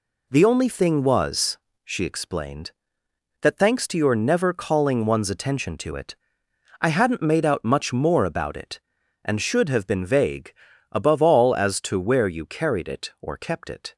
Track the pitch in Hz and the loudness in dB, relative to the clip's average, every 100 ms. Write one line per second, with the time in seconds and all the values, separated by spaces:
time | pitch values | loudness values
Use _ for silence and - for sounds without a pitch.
0 | _ _ _ 131 214 254 254 - 175 151 | _ _ _ 4 6 4 0 0 2 2
1 | 131 120 73 - - - _ _ - - | 2 2 0 -2 -4 -6 _ _ -12 -6
2 | 80 - - 87 71 71 80 _ _ _ | -6 -6 -8 -8 -8 -12 -14 _ _ _
3 | _ _ _ _ 151 - 202 247 - 170 | _ _ _ _ -2 2 0 0 -4 0
4 | 147 113 113 170 185 175 - 151 143 123 | 2 2 2 2 0 -4 -2 0 2 2
5 | 110 113 98 95 139 139 - 78 - 69 | 2 0 0 -6 -4 -6 -6 -8 -10 -10
6 | - - _ _ _ _ _ - 165 156 | -12 -20 _ _ _ _ _ -4 -2 2
7 | 240 - 156 160 156 139 110 143 - 123 | 0 0 0 2 2 0 0 0 0 0
8 | 156 165 92 82 73 71 - - _ _ | 2 2 0 -2 -6 -8 -14 -16 _ _
9 | _ _ - 107 - 240 180 127 98 95 | _ _ -6 -4 0 0 0 -2 -2 -4
10 | 90 139 95 71 - _ - _ _ 107 | 2 2 0 -4 -14 _ -20 _ _ -2
11 | 143 151 160 139 127 - 101 95 - 98 | 0 4 4 6 4 2 0 -2 -4 -4
12 | 90 131 101 80 76 - 160 104 71 67 | 0 2 2 -2 -10 -4 -2 -2 -4 -10
13 | - _ 78 71 - 165 - 65 - | -12 _ -12 -10 -8 -8 -8 -14 -14